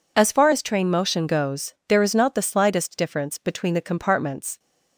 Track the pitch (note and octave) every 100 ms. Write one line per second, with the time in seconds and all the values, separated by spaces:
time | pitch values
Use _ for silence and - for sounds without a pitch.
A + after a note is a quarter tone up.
0 | _ - G#3+ - D4+ C#4 - G3+ F#3 F3
1 | F#3+ F3+ D#3+ D#3 C#3 C#3 - _ - G#3
2 | G#3 A3 C4 A3 - G3 G3+ F#3 - -
3 | E3 D3+ C#3+ - - - F#3 E3+ - F3
4 | - F#3+ C#3+ C3+ - - _ _ _